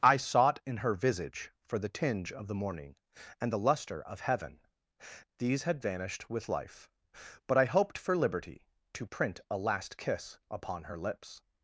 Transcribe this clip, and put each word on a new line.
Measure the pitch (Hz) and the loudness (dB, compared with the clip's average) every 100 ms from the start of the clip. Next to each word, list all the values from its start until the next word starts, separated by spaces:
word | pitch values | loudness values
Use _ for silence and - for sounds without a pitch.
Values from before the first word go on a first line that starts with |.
I | 127 135 | 8 6
sought | - 123 131 - | 6 6 6 4
in | - 123 | -6 -2
her | 120 | 0
visage, | 95 127 92 73 - - _ _ | 4 2 2 -4 -8 -14 _ _
for | 110 | -2
the | 101 | -2
tinge | - 151 104 87 | 0 0 0 -4
of | - 101 | -8 -6
the | |
morning, | 98 101 82 71 - _ - - - | -2 -2 -4 -10 -16 _ -20 -20 -4
and | 123 | 0
the | 104 | 2
lustre | 117 151 - 82 | 4 2 -2 -8
of | - 95 | -8 -6
heaven. | - 123 78 - _ _ _ _ - - - _ | -2 -2 -2 -14 _ _ _ _ -20 -18 -20 _
These | 123 135 | -2 0
had | 170 151 | -2 -2
vanished | 107 92 95 - - | -2 -4 -6 -8 -6
with | 113 - | -6 -2
life; | 78 65 - - _ _ - - - - | -4 -4 -16 -20 _ _ -20 -20 -18 2
but | 127 | 4
I | 127 | 6
hoped | 175 202 - | 4 2 -2
for | - 180 | 0 2
liberty | 127 90 85 - _ _ _ | 2 0 -4 -16 _ _ _
to | - 110 | -10 -10
print | - 131 - _ | -2 -2 -2 _
a | 101 | -2
last | 104 101 - - | 0 -2 -4 -6
kiss | - 92 - - _ | -4 -4 -6 -18 _
upon | 101 - 87 | -10 -6 -8
her | 90 85 | -8 -6
lips. | 95 - - - _ _ | -4 -6 -14 -20 _ _